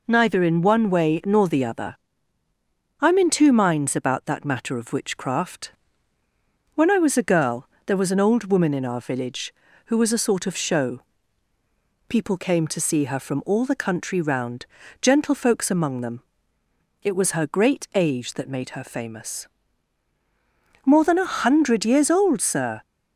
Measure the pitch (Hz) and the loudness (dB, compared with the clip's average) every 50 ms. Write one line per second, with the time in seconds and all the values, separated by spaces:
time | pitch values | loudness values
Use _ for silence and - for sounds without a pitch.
0 | _ - 226 233 233 214 - 190 180 165 165 170 170 202 214 226 226 202 185 175 | _ 2 2 2 2 2 2 2 2 2 2 4 4 4 4 4 2 2 2 2
1 | 165 156 160 165 - 196 202 214 202 170 160 139 127 117 113 - 104 87 - _ | 2 2 0 0 0 2 2 2 2 2 2 -2 -2 -2 -6 -8 -10 -12 -12 _
2 | _ _ _ _ _ _ _ _ _ _ _ _ _ _ _ _ _ _ _ _ | _ _ _ _ _ _ _ _ _ _ _ _ _ _ _ _ _ _ _ _
3 | 285 320 359 392 370 320 - - 302 294 254 220 202 180 160 147 143 135 - 151 | 2 2 4 4 2 2 4 4 6 6 6 6 4 4 2 2 0 -2 -4 -2
4 | - 135 127 - _ - 143 - - 143 135 117 - - 139 120 117 - - 135 | 0 -2 -2 -2 _ -6 -6 -6 -4 -6 -6 -4 -4 -8 -8 -8 -6 -6 -6 -6
5 | - - - - - 143 127 143 180 - - _ - - _ _ _ _ _ _ | -6 -6 -12 -8 -6 -4 -2 -4 -4 -6 -10 _ -18 -18 _ _ _ _ _ _
6 | _ _ _ _ _ _ _ _ _ _ _ _ _ _ _ - 311 359 403 381 | _ _ _ _ _ _ _ _ _ _ _ _ _ _ _ 0 2 2 4 2
7 | 330 285 - 254 214 - 190 165 147 123 120 123 - _ _ _ _ - 208 185 | 2 2 2 0 2 2 2 2 2 0 -2 -4 -10 _ _ _ _ -4 -2 -2
8 | 196 175 190 190 196 214 233 233 208 190 196 180 170 151 143 135 131 123 120 123 | 0 0 2 2 2 2 2 0 0 0 2 2 2 2 0 -2 -4 -4 -6 -6
9 | - - 131 127 127 123 - - - - _ _ _ _ _ _ _ - 226 226 | -6 -6 -6 -6 -6 -8 -8 -10 -12 -12 _ _ _ _ _ _ _ -4 0 0
10 | 233 214 233 214 - - 202 180 - 190 170 - - - 185 156 135 123 123 123 | 2 0 0 -2 0 -2 -2 -2 -2 -6 -6 -6 -4 -2 0 0 0 -2 -6 -10
11 | _ _ _ _ _ _ _ _ _ _ _ _ _ _ _ _ _ _ _ _ | _ _ _ _ _ _ _ _ _ _ _ _ _ _ _ _ _ _ _ _
12 | _ _ - 226 - - 196 170 - - 180 170 160 151 - 175 - - - 151 | _ _ -2 -2 0 -2 -6 -4 -2 0 0 0 0 -2 -4 -6 -4 -2 0 -2
13 | 143 123 139 131 - - 147 139 - - 196 220 254 254 277 - - 208 180 165 | -2 -2 -4 -8 -6 -6 -6 -6 -2 -2 -2 0 0 -2 -2 -4 -2 -4 -4 -4
14 | - - 196 180 156 151 139 127 120 120 120 123 - _ _ _ - - - _ | -4 -4 -4 -2 -2 -2 -2 -2 -4 -6 -10 -12 -14 _ _ _ -20 -20 -14 _
15 | - 254 269 302 285 - 277 - - 247 226 - - - 202 175 160 143 131 123 | 2 4 4 4 2 0 -4 0 2 0 0 0 -2 -2 -2 -2 -2 -2 -4 -6
16 | 120 120 117 123 _ _ _ _ _ _ _ _ _ _ _ _ _ _ _ _ | -6 -8 -10 -12 _ _ _ _ _ _ _ _ _ _ _ _ _ _ _ _
17 | _ 208 190 185 190 - - 165 156 147 - 185 214 269 277 - - _ - 202 | _ -4 -2 0 -2 -2 0 -2 -4 -2 0 2 2 2 2 -2 -8 _ 0 0
18 | 175 156 131 123 117 - - - 143 135 135 131 127 - - 139 127 - - 127 | 0 2 0 -4 -6 -8 -10 -10 -10 -8 -8 -8 -8 -8 -12 -14 -14 -10 -10 -10
19 | 117 113 110 107 - - - - - _ _ _ _ _ _ _ _ _ _ _ | -10 -10 -12 -14 -14 -12 -12 -12 -14 _ _ _ _ _ _ _ _ _ _ _
20 | _ _ _ _ _ _ _ _ _ _ _ _ _ _ _ _ _ 262 294 311 | _ _ _ _ _ _ _ _ _ _ _ _ _ _ _ _ _ 4 4 4
21 | 311 359 339 359 370 - - - - 233 277 311 302 247 233 214 - 220 254 294 | 4 4 2 0 0 -4 -4 -2 2 4 4 4 4 4 2 0 2 2 2 2
22 | 294 - 330 381 415 381 277 196 - - - 147 127 117 110 107 _ _ _ _ | 4 2 2 2 2 2 0 0 -2 -4 -2 -4 -4 -4 -8 -10 _ _ _ _
23 | _ _ _ | _ _ _